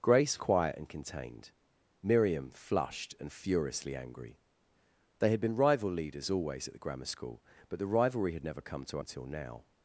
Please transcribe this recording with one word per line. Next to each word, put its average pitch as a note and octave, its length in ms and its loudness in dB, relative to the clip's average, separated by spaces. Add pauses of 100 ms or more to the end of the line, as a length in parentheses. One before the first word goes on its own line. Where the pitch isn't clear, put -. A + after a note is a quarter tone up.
Grace C3 400 6
quiet F2 400 2
and D2 100 -12
contained, B1 640 -10 (500)
Miriam F#2+ 480 4
flushed - 680 -2
and D2 100 -8
furiously D2 640 -2
angry. B1 460 -12 (800)
They A2 120 4
had A2 120 2
been A2+ 140 0
rival B2 360 4
leaders D#2 380 -4
always D2+ 360 -2
at - 60 -10
the - 80 -18
Grammar C2 240 -6
School, A#1+ 400 -10 (240)
but F2+ 100 -6
the G2 80 0
rivalry A2+ 460 2
had D2+ 140 -6
never D#2 180 -6
come C#2 240 -8
to D2 140 -6
until C2+ 260 -10
now. C2 400 -10 (180)